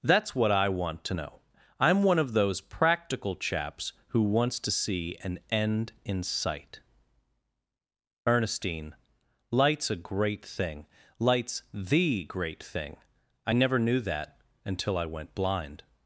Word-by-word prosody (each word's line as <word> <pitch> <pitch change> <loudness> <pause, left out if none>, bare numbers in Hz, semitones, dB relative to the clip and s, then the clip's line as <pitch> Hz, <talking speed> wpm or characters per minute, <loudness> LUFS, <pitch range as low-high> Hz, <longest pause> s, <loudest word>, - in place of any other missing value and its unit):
that's 195 +2 +4
what 115 -4 +4
I 100 0 +4
want 85 -4 -3
to - - -2
know. 80 -6 -6 0.4
I'm 190 +3 +6
one 185 -4 +6
of 135 -7 +1
those 100 -4 +2
practical 160 - +1
chaps - - -3 0.2
who 115 - +2
wants 120 +4 +2
to 105 - -1
see 90 -4 -1
an 90 -1 -5
end 110 0 0
in 95 -3 -3
sight. 90 - -3 1.5
"Ernestine, 95 -10 +1 0.6
light's 145 +5 +4
a - - 0
great 100 +4 -2
thing. 75 -5 -5 0.3
Light's 125 +1 +2
the 110 - +2
great 85 -1 -5
thing. - - -7 0.5
I 110 - +2
never 130 +1 +4
knew 120 +3 +3
that 75 - -5 0.3
until 95 0 -2
I 85 - 0
went 80 -1 -9
blind. 95 -7 -3
105 Hz, 140 wpm, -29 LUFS, 90-125 Hz, 1.5 s, I'm